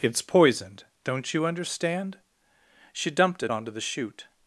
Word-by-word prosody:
"It's 115 - +1
poisoned, 105 - +4 0.2
don't 130 +1 -3
you 160 0 +1
understand?" 175 +2 -3 0.8
She 170 - -2
dumped 180 +3 +2
it - - -1
onto 115 0 -4
the 110 +1 -10
chute. - - -6
160 Hz, 150 wpm, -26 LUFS, 115-175 Hz, 0.8 s, poisoned